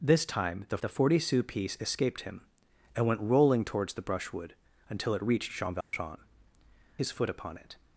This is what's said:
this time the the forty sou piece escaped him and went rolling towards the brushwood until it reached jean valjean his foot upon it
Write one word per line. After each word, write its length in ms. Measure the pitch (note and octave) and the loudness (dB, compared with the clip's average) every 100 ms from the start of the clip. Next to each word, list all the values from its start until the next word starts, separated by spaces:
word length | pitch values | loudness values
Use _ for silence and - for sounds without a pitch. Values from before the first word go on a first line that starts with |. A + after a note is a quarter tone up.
this 220 | C3+ D#3+ | 6 4
time 400 | - A2 F2+ F#2 G2+ | 4 -2 -2 -4 -6
the 100 | G2+ | -4
the 100 | A2 | -2
forty 320 | - C#3 E3 | 2 4 4
sou 200 | - B2+ | 4 0
piece 360 | - A2+ F#2+ - | 0 -4 -4 -6
escaped 440 | A2 - C3 - | -6 -2 -2 -2
him 180 | G2 F#2+ _ _ _ _ _ - | -12 -12 _ _ _ _ _ 0
and 100 | A#2 | 0
went 140 | A2+ | 0
rolling 420 | G#2+ C3 D3 B2 | 4 6 6 6
towards 300 | G2+ G#2 G2 | 2 -2 -2
the 80 | - | -6
brushwood 540 | F#2 F#2 - F2 E2+ - _ _ _ | -4 -4 -4 -8 -10 -16 _ _ _
until 260 | G#2 - | -6 -2
it 80 | G2+ | 0
reached 300 | G#2 A2+ - | 2 0 0
jean 220 | - F2+ | -4 -4
valjean 420 | F2+ - - E2 D#2 - _ _ _ - - _ - | -4 -8 -8 -8 -10 -20 _ _ _ -20 -20 _ -6
his 80 | C3+ | -6
foot 180 | - A2 | -2 -4
upon 300 | - E2 D#2+ | -4 -10 -12
it 200 | - - _ | -18 -20 _